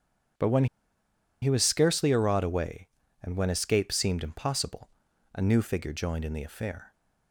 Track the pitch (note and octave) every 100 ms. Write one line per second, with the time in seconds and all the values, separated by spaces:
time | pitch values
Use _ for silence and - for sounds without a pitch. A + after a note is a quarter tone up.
0 | _ _ _ _ G#2 C3 C3+ _ _ _
1 | _ _ _ _ C3+ C3 - - D#3+ -
2 | D3+ B2 G#2+ G2+ F2 F2 E2 D#2+ - _
3 | _ _ - F2+ F#2 F2 - G#2+ G2 -
4 | G2+ F2 D#2+ - C#3 C#3 - - - _
5 | _ _ _ - F#2+ A2+ A2 F2+ D2+ D2+
6 | F2 E2 D#2 D#2 C#2+ - G#2+ E2+ - _
7 | _ _ _